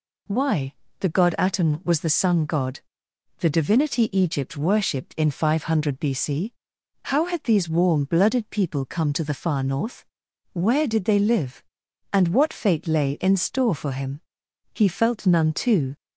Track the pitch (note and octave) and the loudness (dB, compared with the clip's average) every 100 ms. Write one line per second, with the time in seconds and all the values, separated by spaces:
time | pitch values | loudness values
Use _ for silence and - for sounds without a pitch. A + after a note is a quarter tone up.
0 | _ _ - G#3 C#4 F3+ C3+ _ - _ | _ _ -6 -2 0 -2 -4 _ -20 _
1 | F3+ F#3+ F3 - F#3 - D#3+ D3 - E3+ | -2 2 2 2 -2 0 0 0 -2 -2
2 | D#3+ - F#3 F3 D3+ D3+ C3 C3+ _ _ | 0 -2 0 0 0 -2 -4 -8 _ _
3 | _ _ _ _ E3+ E3 D3+ A#3 D4+ - | _ _ _ _ 0 0 2 2 2 0
4 | A3+ F#3+ F3+ - C3 C#3 D#3 G#3+ G3 C3+ | 0 2 0 -2 -6 -4 0 0 0 -6
5 | - - D#3 - D#3 D#3 - D#3+ D3+ C3+ | -6 0 0 2 0 0 0 0 0 -2
6 | C#3+ C3 - C#3+ G#3 _ _ _ _ _ | -4 -2 -4 -4 -4 _ _ _ _ _
7 | - C#4 F4 F4 - G#3+ D#3+ D#3+ F3+ D#3 | -4 -2 0 -4 0 0 2 0 2 2
8 | C#3 E3 G#3 B3+ - - F#3 C#3+ C3+ - | 0 2 2 0 -4 -2 -2 -2 -4 -2
9 | D3+ D3 D3 D3 E3 C#3 C3+ C3+ A3 - | -2 -2 -4 -4 -2 -2 -2 -2 -4 -8
10 | _ _ _ _ _ F3+ F#3+ C#4 D4 A3 | _ _ _ _ _ -4 0 0 0 0
11 | F3+ G#3 G#3 A#3 C3 - _ _ _ _ | 0 0 2 0 -2 -8 _ _ _ _
12 | _ G3 E3+ G3 D#4 - G#3 D#3+ E3+ D#3 | _ 0 2 2 0 0 0 0 0 0
13 | C#3 C#3+ F#3+ F#3+ - - B3 D#3+ C#3+ C3 | 0 0 0 0 0 0 0 0 -4 -4
14 | C3+ C#3 _ _ _ _ _ - G3+ - | -6 -8 _ _ _ _ _ 0 0 2
15 | A#3 A#3 F#3 E3+ D#3 D#3 B3+ G3+ C3+ C#3+ | 0 2 2 4 2 0 0 0 0 -6
16 | _ | _